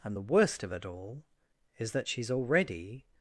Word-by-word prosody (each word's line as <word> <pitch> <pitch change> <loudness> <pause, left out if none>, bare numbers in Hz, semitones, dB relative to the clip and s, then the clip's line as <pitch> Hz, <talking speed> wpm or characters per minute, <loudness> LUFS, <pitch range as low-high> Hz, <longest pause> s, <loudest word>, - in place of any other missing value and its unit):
And 105 -2 -7
the 100 - -6
worst 195 - +4
of 95 - -7
it 90 +1 -8
all 95 - -12 0.5
is 115 -1 -5
that 135 +3 -3
she's 120 0 -3
already 130 - 0
115 Hz, 185 wpm, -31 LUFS, 95-135 Hz, 0.5 s, worst